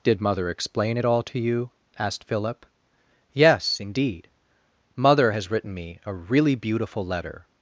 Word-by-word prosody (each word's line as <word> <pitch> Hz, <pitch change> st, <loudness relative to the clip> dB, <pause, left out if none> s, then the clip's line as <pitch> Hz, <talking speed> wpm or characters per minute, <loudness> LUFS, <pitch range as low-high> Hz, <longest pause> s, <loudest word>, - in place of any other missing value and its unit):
"Did 115 Hz, -2 st, +3 dB
mother 100 Hz, -4 st, -1 dB
explain 110 Hz, +6 st, -3 dB
it 120 Hz, -, -1 dB
all 120 Hz, -1 st, +3 dB
to 130 Hz, -, -8 dB
you?" 120 Hz, +1 st, -2 dB, 0.3 s
asked -, -, -4 dB
Philip. 110 Hz, +1 st, -5 dB, 0.7 s
"Yes, 155 Hz, -6 st, +5 dB
indeed! 100 Hz, -1 st, -4 dB, 0.7 s
Mother 135 Hz, -2 st, +5 dB
has 105 Hz, -2 st, -5 dB
written 110 Hz, -3 st, -4 dB
me 85 Hz, 0 st, -12 dB
a 100 Hz, -, -7 dB
really 135 Hz, -, +2 dB
beautiful 110 Hz, -2 st, -4 dB
letter. 90 Hz, -2 st, -8 dB
110 Hz, 150 wpm, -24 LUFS, 100-120 Hz, 0.7 s, Yes